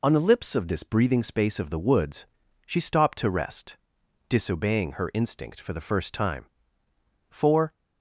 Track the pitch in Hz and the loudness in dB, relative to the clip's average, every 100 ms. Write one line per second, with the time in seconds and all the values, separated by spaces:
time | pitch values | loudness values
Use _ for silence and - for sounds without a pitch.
0 | 135 151 175 233 - 127 85 82 - 110 | 4 4 4 4 4 -2 -2 -4 0 2
1 | 123 123 113 - 107 - 80 80 101 123 | 4 2 0 0 0 0 -4 -2 2 2
2 | 73 - - _ _ _ _ 170 - 160 | 0 -8 -18 _ _ _ _ -4 0 2
3 | 151 - 110 90 - - - - _ _ | 2 2 -2 0 -4 -8 -14 -20 _ _
4 | _ _ _ 117 - 85 104 110 80 - | _ _ _ -2 0 -2 0 0 -2 -4
5 | 90 110 117 - - - - 80 - 101 | -4 -2 -2 -4 -12 -14 -10 -10 -2 -2
6 | - - 101 69 - _ _ _ _ _ | -2 -4 -4 -4 -12 _ _ _ _ _
7 | _ _ _ - 151 156 160 _ _ _ | _ _ _ 0 2 2 0 _ _ _